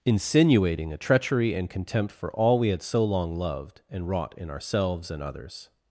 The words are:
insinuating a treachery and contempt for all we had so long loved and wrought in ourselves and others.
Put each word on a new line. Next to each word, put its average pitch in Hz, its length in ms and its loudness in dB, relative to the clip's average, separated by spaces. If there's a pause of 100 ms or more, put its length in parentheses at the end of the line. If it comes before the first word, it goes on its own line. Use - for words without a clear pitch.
insinuating 98 880 4
a 76 40 -8
treachery 123 560 2
and 90 160 -4
contempt 101 440 -4
for - 200 -10
all 120 260 4
we 117 100 2
had 92 120 0
so 113 220 0
long 90 320 0
loved 80 540 -6
and 90 180 -6
wrought 90 300 -4
in 85 120 -10
ourselves 90 600 -4
and 78 140 -6
others. 67 480 -12 (200)